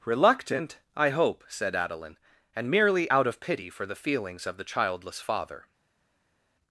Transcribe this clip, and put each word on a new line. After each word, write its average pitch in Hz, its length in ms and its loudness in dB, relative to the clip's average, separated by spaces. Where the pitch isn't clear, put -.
Reluctant, 165 720 2
I 147 140 2
hope," 139 380 2
said 95 280 -4
Adeline," 82 420 -4
and 120 140 -4
merely 190 420 2
out 135 180 4
of 117 140 -4
pity 92 280 -4
for 101 160 -8
the 98 100 -6
feelings 101 520 -4
of 90 100 -6
the 95 60 -10
childless 92 580 -4
father." 85 460 -6